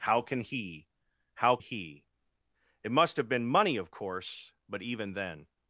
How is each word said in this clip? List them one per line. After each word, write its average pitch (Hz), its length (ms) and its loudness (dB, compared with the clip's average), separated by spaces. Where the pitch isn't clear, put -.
How 117 220 4
can 127 180 -4
he, 98 460 -8
how 123 220 4
he? 85 480 -10
It 110 80 -4
must 160 260 4
have 127 120 0
been 120 180 2
money, 165 300 4
of 92 140 -4
course, - 600 -8
but 101 140 -6
even 110 320 -4
then! 85 320 -6